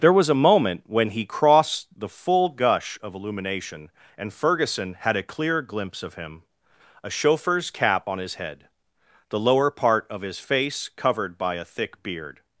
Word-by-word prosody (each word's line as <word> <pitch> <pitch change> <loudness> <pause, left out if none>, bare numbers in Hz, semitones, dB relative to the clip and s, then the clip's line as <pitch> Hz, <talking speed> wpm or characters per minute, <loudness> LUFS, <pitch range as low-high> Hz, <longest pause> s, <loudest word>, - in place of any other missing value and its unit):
There 165 +3 +8
was 190 -4 +5
a 145 0 +4
moment 160 - +5
when 110 0 +1
he 110 +1 -4
crossed 155 +7 +4
the - - -9
full 180 0 +1
gush 125 -5 0
of 105 -2 -11
illumination 95 -5 -7 0.3
and - - -9
Ferguson 90 -1 0
had 110 -1 +1
a 100 - 0
clear 160 - -2
glimpse 105 - -8
of - - -11
him, 80 -1 -12 0.6
a - - -10
chauffeur's 165 +3 +1
cap 95 +1 +1
on 95 -1 -4
his 95 -1 -7
head, - - -10 0.6
the 105 - -3
lower 130 +5 +4
part 120 -6 +1
of 105 -2 -10
his 95 -2 -7
face 140 +1 -1
covered 95 -9 -2
by 90 -1 -2
a 85 -1 -8
thick - - -7
beard. - - -10
115 Hz, 175 wpm, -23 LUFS, 95-150 Hz, 0.6 s, There